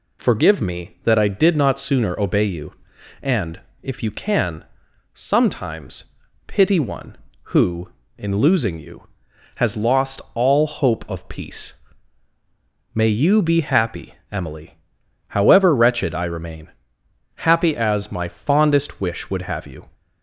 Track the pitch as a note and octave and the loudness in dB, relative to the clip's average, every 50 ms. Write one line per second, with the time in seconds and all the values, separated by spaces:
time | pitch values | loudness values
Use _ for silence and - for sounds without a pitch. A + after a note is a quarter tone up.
0 | _ _ _ _ - B2+ A2+ A2 D3 F#3 G#3 E3 A2+ F2+ F2 F2 E2+ - - _ | _ _ _ _ 0 0 2 4 4 4 4 2 0 -4 -4 -6 -8 -12 -16 _
1 | _ A#2 A2 G#2+ G#2+ G#2 G2+ - D3+ E3+ E3 D3+ C#3+ C#3 C3 - - - C#3 C3 | _ 2 2 2 2 0 2 2 2 2 4 4 2 2 0 0 -2 0 0 2
2 | A2+ F#2 F2 - G#2 F2+ G#2 G#2 G#2+ G#2 F2+ D#2+ D2 D2 - _ - _ _ _ | 2 0 0 -2 -2 0 0 0 0 0 -2 -6 -8 -10 -12 _ -20 _ _ _
3 | - - - - - C#3 B2+ G#2+ E2+ E2 E2 - - _ _ _ - B2+ B2 - | -20 -20 -20 -8 -4 -2 -2 -2 -2 -4 -8 -12 -16 _ _ _ -10 -10 -6 -4
4 | - G#2+ - - - - G#3 D#3+ G2 F2 D#2+ D#2+ - - - _ _ _ _ _ | -4 -4 -4 -4 -4 0 0 0 0 -2 -4 -10 -16 -20 -20 _ _ _ _ _
5 | _ _ _ - - - G3 A3+ B3+ G3+ - - F#2+ E2+ D#2 D#2+ D2 - - - | _ _ _ -10 -4 0 2 2 2 2 0 -4 -8 -8 -8 -10 -10 -8 -8 -8
6 | - - _ _ _ _ _ _ _ - - - F#2+ - G3+ E3+ C3+ - E2+ - | -8 -10 _ _ _ _ _ _ _ -4 0 2 2 4 2 0 0 -2 -6 -8
7 | - - - - - - _ - - - - - A2+ F2+ E2+ E2+ F2+ - _ _ | -10 -14 -18 -18 -20 -20 _ -20 -16 0 2 2 2 2 0 -6 -10 -12 _ _
8 | _ _ _ - A2+ G2+ G2 G2+ A#2+ D#3+ F#3+ F3 B2+ G2 E2 D#2+ D2 E2+ F2+ - | _ _ _ -8 -4 -2 0 2 4 4 4 2 0 -2 -4 -6 -10 -14 -16 -16
9 | - - _ _ _ _ _ _ - _ _ - B2+ A2 - A2 G#2+ A#2 C3 C3+ | -18 -20 _ _ _ _ _ _ -20 _ _ -2 -2 0 0 0 0 2 2 2
10 | C3+ - - - - - - A#2 B2 C3 C#3 D3 D#3 D3+ - - - B2+ A2+ - | 0 -2 -6 -12 -12 -10 -4 0 2 2 4 2 2 -2 -2 0 2 2 2 0
11 | - - G2+ F2+ - - - - E2 - - - - - - _ - _ - - | -4 -8 -8 -8 -6 -8 -8 -8 -8 -8 -8 -8 -8 -8 -12 _ -20 _ -20 -20
12 | _ _ _ _ _ _ _ _ _ _ _ _ _ _ _ _ _ _ _ A2 | _ _ _ _ _ _ _ _ _ _ _ _ _ _ _ _ _ _ _ 0
13 | A2 A2+ G#2+ A2 C#3 F3+ G#3 A3 F3+ D#3+ E3+ E3 C#3 - D3 A#2 A2 A2+ - E2+ | 2 2 2 2 2 4 4 2 2 2 0 0 0 2 0 0 0 0 -6 -12
14 | C2+ - - _ _ _ G#2+ G2 F2+ D#2+ D#2 D#2 D#2+ - - _ _ _ _ _ | -12 -12 -20 _ _ _ -6 -4 -4 -4 -8 -10 -14 -16 -20 _ _ _ _ _
15 | _ _ _ _ _ _ - G#2 G2+ A#2 D#3 G3 F#3 F3+ D3 A#2 A#2 B2 B2 - | _ _ _ _ _ _ 0 2 6 6 6 6 6 4 4 4 4 4 2 0
16 | G2 E2+ D#2 E2 F2 F2 E2+ E2 E2 E2 D#2+ D#2+ D2+ - _ _ _ _ _ _ | -4 -4 -2 -4 -4 -4 -4 -6 -8 -8 -10 -12 -16 -20 _ _ _ _ _ _
17 | _ _ _ _ _ _ _ - - E3 E3 E3 F3 E3 D3 - A#2 A2 G#2+ G#2 | _ _ _ _ _ _ _ -4 0 0 2 2 2 -2 0 0 0 0 0 0
18 | F#2+ - G2 F2+ F2+ F2 - - - - C#3 D3 D3+ D#3 C#3+ D3 - - - - | -2 -4 -6 -6 -6 -6 -8 -8 -2 0 2 2 4 4 4 2 0 -2 -6 -4
19 | F#2+ F2 D#2+ - - - F#2+ F2+ - - E2+ D#2 - C#2+ C2 D2+ - - _ _ | -4 -4 -4 -6 -6 -4 -4 -4 -4 -4 -6 -8 -8 -12 -16 -16 -18 -20 _ _
20 | _ _ _ _ | _ _ _ _